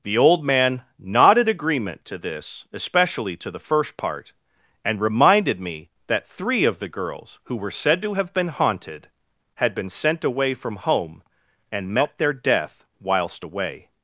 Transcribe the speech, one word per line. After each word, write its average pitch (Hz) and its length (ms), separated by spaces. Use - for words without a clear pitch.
The 104 140
old 156 260
man 127 380
nodded 147 500
agreement 147 580
to 98 120
this, 82 560
especially 110 640
to - 140
the - 80
first - 380
part, 76 360
and 104 160
reminded 127 600
me 82 300
that 110 200
three 214 360
of 107 160
the 98 100
girls 82 540
who 127 120
were 101 160
said 170 300
to 208 140
have 185 180
been 180 140
'haunted' 101 600
had 117 200
been 98 140
sent 156 340
away 135 320
from 110 220
home, 92 440
and 98 220
met 131 240
their 147 160
death 123 500
whilst 92 460
away. 85 460